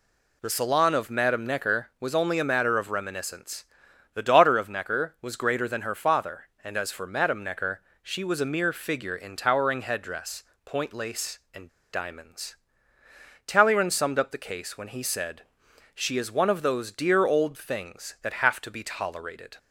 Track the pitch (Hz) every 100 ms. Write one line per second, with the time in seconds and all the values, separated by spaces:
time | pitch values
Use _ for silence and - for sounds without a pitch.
0 | _ _ _ _ 113 - 123 143 165 147
1 | 110 120 123 120 117 139 107 110 120 _
2 | 127 160 170 165 147 127 120 113 104 104
3 | 98 92 - 87 - - - _ _ _
4 | _ - 107 135 165 117 104 98 95 117
5 | 160 _ 120 - 120 120 120 117 107 104
6 | 156 156 87 85 - _ 104 104 98 -
7 | 92 117 170 110 98 90 95 95 _ _
8 | - - 190 160 139 160 175 160 - 147
9 | 101 90 98 95 123 135 135 131 123 113
10 | 92 85 - - _ _ - 139 151 117
11 | 113 113 - - _ 95 90 _ _ 95
12 | 87 82 78 - - - _ _ _ _
13 | - - - - - 196 220 208 185 -
14 | 143 139 135 143 - 90 87 - 104 127
15 | 127 - 85 80 _ _ _ - _ -
16 | - 127 110 117 185 185 147 123 110 -
17 | 160 185 190 151 156 139 - 117 87 -
18 | - - 110 - 127 - - 110 - -
19 | 95 85 85 82 90 - _